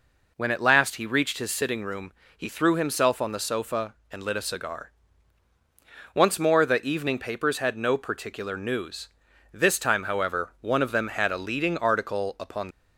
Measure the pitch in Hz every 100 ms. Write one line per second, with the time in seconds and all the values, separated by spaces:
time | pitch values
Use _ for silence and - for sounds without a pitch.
0 | _ _ _ - 117 120 123 135 135 -
1 | 113 135 143 - 117 - 131 117 101 98
2 | 95 _ _ _ 110 - 165 165 156 -
3 | 131 123 113 104 - 113 113 113 110 _
4 | _ 101 98 104 - 95 82 82 - _
5 | _ _ _ _ _ _ _ _ _ -
6 | - - 190 175 160 160 147 123 135 156
7 | 143 127 - 117 151 - 131 113 117 139
8 | - 113 104 - 101 95 104 123 80 -
9 | - _ _ _ _ 107 160 - 127 107
10 | 95 101 95 87 85 _ 104 135 127 113
11 | 110 - 101 92 98 131 165 170 117 110
12 | - 101 98 - 92 107 95 - _